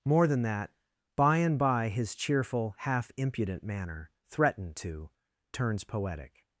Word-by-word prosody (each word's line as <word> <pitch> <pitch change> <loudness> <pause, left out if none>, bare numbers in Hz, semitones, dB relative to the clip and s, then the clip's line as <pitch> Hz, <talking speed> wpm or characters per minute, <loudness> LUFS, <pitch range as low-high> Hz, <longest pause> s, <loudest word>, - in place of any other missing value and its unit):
More 155 +5 +6
than 140 -5 +2
that, 105 -3 -2 0.4
by 145 +2 +6
and 165 -4 +3
by 125 -5 +3
his 110 0 -2
cheerful, 125 -6 0
half 125 -4 -1
impudent 115 -9 -2
manner 90 -6 -7 0.2
threatened 90 -6 +1
to 80 -3 -8 0.4
turns 110 -6 -1
poetic. 95 - -7
115 Hz, 135 wpm, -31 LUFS, 95-135 Hz, 0.4 s, More